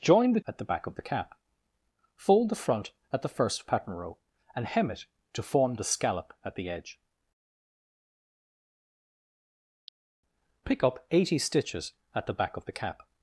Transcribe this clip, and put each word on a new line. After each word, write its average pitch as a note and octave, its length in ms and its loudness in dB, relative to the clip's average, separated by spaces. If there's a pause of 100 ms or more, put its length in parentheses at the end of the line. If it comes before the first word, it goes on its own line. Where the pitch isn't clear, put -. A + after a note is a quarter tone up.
Join A#3 320 8
the A3 140 4
at G#2+ 100 -12
the G2 60 -8
back E2+ 240 -4
of - 80 -10
the - 60 -10
cap. - 340 -6 (800)
Fold G#3+ 320 4
the - 80 -2
front A2 340 -2 (220)
at C3+ 100 -2
the C#3 60 -4
first - 400 -2
pattern G#2 260 -2
row, E2+ 240 -10 (380)
and A#2+ 100 -4
hem F#3 240 0
it - 160 -10 (280)
to A2 100 -4
form B2+ 320 0
the A2+ 80 -6
scallop G2+ 500 -4 (100)
at F#2+ 120 -10
the F2+ 120 -8
edge. F2 300 -10 (3750)
Pick - 180 0
up - 300 0
eighty E3+ 260 4
stitches - 540 -2 (240)
at A2 100 -4
the G#2 80 -4
back - 220 -4
of - 100 -10
the - 60 -10
cap. - 300 -8 (200)